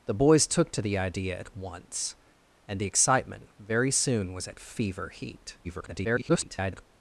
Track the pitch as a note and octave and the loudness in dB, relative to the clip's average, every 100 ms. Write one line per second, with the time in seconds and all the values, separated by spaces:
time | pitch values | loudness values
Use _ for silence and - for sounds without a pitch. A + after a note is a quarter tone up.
0 | - G#2 C#3 D#3 - - D#3+ - G#2+ G2 | -4 4 8 8 6 2 2 0 -2 0
1 | F#2+ G2 F#2 F2+ - G2+ F#2+ F2 - - | 0 -2 -4 -6 -10 -10 -10 -12 -10 -6
2 | - - _ _ _ _ - G2 G2+ - | -6 -8 _ _ _ _ -8 -4 0 2
3 | - C3 - G2 - _ G#2 A2+ C3+ C3+ | 4 4 2 -14 -18 _ -2 2 2 2
4 | - A#2 F#2 F#2 - - - - G#2 F2+ | 2 0 -2 -6 -10 -12 -12 -4 -2 -2
5 | F#2 - B2 - - - F2+ E2 - F2 | -10 -10 -14 -12 -18 -12 -12 -10 -12 -6
6 | G2+ B2 - E3 - - F#2+ F#2 - _ | -2 -2 2 0 0 -4 -6 -6 -18 _